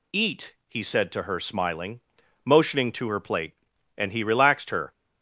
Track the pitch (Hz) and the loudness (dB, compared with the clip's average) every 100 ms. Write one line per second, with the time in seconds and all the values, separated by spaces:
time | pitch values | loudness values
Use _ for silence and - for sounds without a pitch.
0 | _ 196 220 - - _ _ 113 101 120 | _ -2 -2 -4 -16 _ _ -10 -2 0
1 | 95 104 90 87 - 95 90 82 92 117 | 0 -4 -4 -6 -4 -2 -2 -4 -8 -12
2 | _ _ _ _ - 151 156 143 123 - | _ _ _ _ 6 6 6 0 -2 -4
3 | 117 104 - 98 80 _ _ _ _ - | -4 -4 -2 -4 -4 _ _ _ _ -8
4 | 101 113 107 117 139 143 - 92 69 _ | -4 -2 0 4 4 4 -2 -6 -6 _
5 | _ _ | _ _